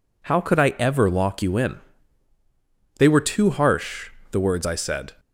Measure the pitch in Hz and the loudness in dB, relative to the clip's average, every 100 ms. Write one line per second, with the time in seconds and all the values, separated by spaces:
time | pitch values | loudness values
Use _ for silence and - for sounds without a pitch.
0 | _ _ - 165 175 165 139 - 123 139 | _ _ -2 -2 0 2 2 0 -2 2
1 | 98 90 95 - 95 98 127 - _ _ | 2 2 -2 -2 -2 -2 -4 -6 _ _
2 | _ _ _ _ _ _ _ _ _ - | _ _ _ _ _ _ _ _ _ 2
3 | 143 151 147 - 208 139 147 82 - - | 4 4 0 0 0 2 2 2 -4 -14
4 | - - - 101 95 87 85 85 - 71 | -16 -20 -6 -2 0 -2 -4 -6 -6 -8
5 | 67 - _ | -8 -20 _